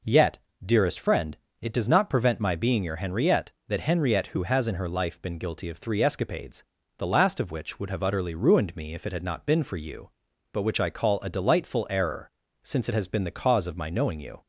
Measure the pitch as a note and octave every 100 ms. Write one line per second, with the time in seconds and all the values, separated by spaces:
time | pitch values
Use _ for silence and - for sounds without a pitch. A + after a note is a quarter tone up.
0 | A2+ B2 G2 - _ _ F#2 A2+ F#2 -
1 | - E3 D#2 - _ _ A2+ A#2+ G#2+ E3+
2 | G#3 C3 B2 F#2+ G2+ E2+ A#2 A#2+ F2 D#2+
3 | F#2+ G2 D#3+ C3 - _ - G2+ C#3+ F3
4 | C#3+ G2+ - - F2+ C3 A2+ F#2 F2+ F2
5 | F2+ - F2+ E2+ F2 D#2+ E2+ D#2+ A2+ G#2
6 | C#3 - A2+ E2 - - _ _ _ _
7 | F2+ A2+ F#3+ - F#2 D#2+ - - G2 F#2
8 | F#2+ G2+ F2+ E2 B2 G3 G2+ D#2+ D#2 E2
9 | - F2 F2+ E2+ - D#3+ - E2+ D#2 A1
10 | - _ _ _ _ G#2+ G#2 - F2+ -
11 | A2 G2+ G2 F#2 G2 E3+ - B2 - F#2+
12 | E2+ - - _ _ _ - C3+ A#2 G#2+
13 | F#2+ G#2 F2+ - C3 A2+ F2 E2 D#2+ F#2
14 | C3+ D#2+ C2 G1+